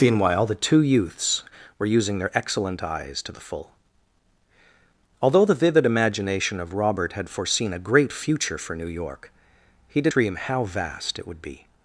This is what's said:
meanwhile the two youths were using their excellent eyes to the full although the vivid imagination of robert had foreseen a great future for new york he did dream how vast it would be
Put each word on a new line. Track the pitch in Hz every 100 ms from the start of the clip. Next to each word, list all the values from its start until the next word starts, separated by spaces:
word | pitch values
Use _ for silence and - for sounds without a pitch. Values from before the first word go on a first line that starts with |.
meanwhile | 127 110 95 90 110
the |
two | 104 - 156
youths | 147 131 85 - - - - - - _
were |
using | 104 113 101 101
their | 92
excellent | - - - 98 90
eyes | 85 78 69 69
to | -
the | -
full | - 78 - _ _ _ _ _ _ _ _ _ _ _ _ _ _ _
although | 131 175
the | 208
vivid | 147 165 156
imagination | 123 113 113 104 98 98 - 95
of | 85
robert | 95 107 95 87
had | - 90
foreseen | - - - 110
a | 87
great | 92 135 139
future | - - 151 - 80
for | -
new | 82 85
york | 85 80 67 - _ _ _ _ _ _
he | 147
did | 151
dream | 139 107 87
how | - 131
vast | 107 92 85 - - -
it | 92
would | 82
be | 76 67 _ _